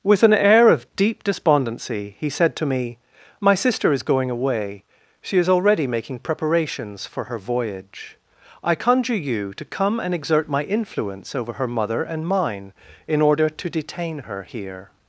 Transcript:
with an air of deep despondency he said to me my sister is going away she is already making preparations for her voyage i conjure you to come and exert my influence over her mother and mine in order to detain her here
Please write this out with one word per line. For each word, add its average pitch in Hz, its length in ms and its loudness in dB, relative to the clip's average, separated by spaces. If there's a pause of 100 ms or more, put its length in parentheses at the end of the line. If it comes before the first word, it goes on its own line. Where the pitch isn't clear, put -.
with 196 200 6
an 214 100 8
air 220 360 8
of 151 260 2
deep 214 280 0
despondency 120 960 0
he 151 80 -4
said 165 280 0
to 165 100 -4
me 127 320 -4 (440)
my 196 120 4
sister 196 380 0
is 131 100 0
going 131 280 0
away 117 560 -4 (360)
she - 160 -2
is 175 120 2
already 185 380 4
making 123 320 -4
preparations 151 840 -4
for 120 200 -8
her 120 120 -8
voyage 104 800 -6 (480)
i 170 120 2
conjure 247 400 0
you 113 400 -4
to - 100 -10
come 208 340 -2
and 180 140 -4
exert 156 340 0
my 147 160 -2
influence 110 720 -4
over 117 180 -4
her 131 140 -4
mother 117 340 -2
and 160 240 -6
mine 120 460 -2 (360)
in 151 140 0
order 151 280 4
to 156 200 -8
detain 165 500 -6
her 104 240 -8
here 95 480 -10 (160)